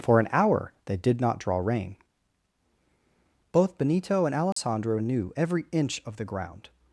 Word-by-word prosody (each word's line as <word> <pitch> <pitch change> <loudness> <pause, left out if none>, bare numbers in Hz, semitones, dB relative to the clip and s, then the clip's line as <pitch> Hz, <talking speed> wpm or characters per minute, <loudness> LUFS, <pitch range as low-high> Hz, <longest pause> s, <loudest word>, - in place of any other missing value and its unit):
For 115 -1 +6
an 110 - +2
hour - - +3
they 100 - -3
did 120 +6 +1
not 120 -2 +1
draw 90 -2 -1
rein. 100 -1 -2 1.5
Both 180 +2 +4
Benito 180 +5 +2
and 150 - -1
Alessandro 115 - -1
knew 110 -4 -2
every 165 +2 0
inch 155 -5 0
of 115 -2 -12
the 110 - -6
ground. 95 -4 -9
120 Hz, 155 wpm, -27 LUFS, 105-160 Hz, 1.5 s, For